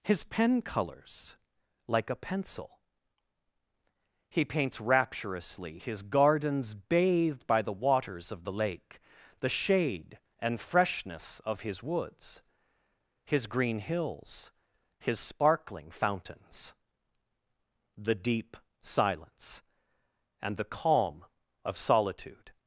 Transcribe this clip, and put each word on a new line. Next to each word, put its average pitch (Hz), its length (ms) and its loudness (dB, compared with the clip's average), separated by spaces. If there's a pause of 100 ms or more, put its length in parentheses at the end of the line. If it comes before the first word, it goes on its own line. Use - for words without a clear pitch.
His 208 200 2
pen 233 400 2
colours - 720 -6 (500)
like 113 240 0
a 127 60 -2
pencil. - 640 -8 (1500)
He 156 160 0
paints 135 360 -2
rapturously 98 960 0
his 101 280 -8
gardens 143 720 4
bathed 170 720 2
by 113 160 4
the 104 120 -2
waters 104 580 0
of 87 120 -8
the 95 80 -4
lake, 98 480 -4 (420)
the 127 80 2
shade 147 680 0 (200)
and 117 200 0
freshness - 840 0
of 110 180 -4
his 101 220 -6
woods, 131 600 -6 (840)
his 139 200 0
green 117 340 0
hills, 135 720 -6 (480)
his 117 200 -2
sparkling 110 720 0
fountains, - 840 -4 (1200)
the 110 180 2
deep 110 420 0 (240)
silence, - 840 -2 (800)
and 104 160 -2
the 104 140 -4
calm 98 540 2 (400)
of 98 120 -4
solitude. - 760 0 (140)